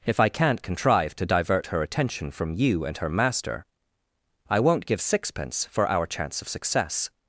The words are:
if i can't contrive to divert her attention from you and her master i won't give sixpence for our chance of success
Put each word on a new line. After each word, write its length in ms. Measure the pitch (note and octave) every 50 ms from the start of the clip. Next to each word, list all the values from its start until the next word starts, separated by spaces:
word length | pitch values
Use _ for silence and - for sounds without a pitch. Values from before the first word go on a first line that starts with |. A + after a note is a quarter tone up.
| -
if 160 | - A2 -
i 100 | A2 G#2+
can't 340 | - - D#3+ D3+ A#2+ G#2 -
contrive 520 | - F2+ - - C#3 A#2 F#2+ D#2+ D2+ -
to 100 | - F#2+
divert 400 | F2+ F#2 F2 E2 - F#2+ F#2 -
her 160 | - F#2+ E2 D2+
attention 480 | - - - D3 - - - D#2+ D2
from 240 | C2+ - E2 D#2+ E2
you 300 | F#2+ C3 C3+ G2 E2 D2+
and 120 | D2 D2
her 120 | - E2+ D#2
master 560 | D#2+ G2+ A#2+ C3 A#2+ - - - A1+ - - _ _ _ _ _ _ _ _ _ _ _ _ _ _ _ _ _
i 100 | G#2 G#2
won't 280 | A#2+ D#3+ E3+ - -
give 140 | - A2+ F#2
sixpence 680 | - - - G#3 - - _ - C#2+ B1+ - - - -
for 160 | - - G2+ -
our 160 | G2 F2 E2+
chance 340 | - - - E2 D2 - -
of 80 | - -
success 640 | - - - - - C3+ G2 D#2 - - - - _ _ _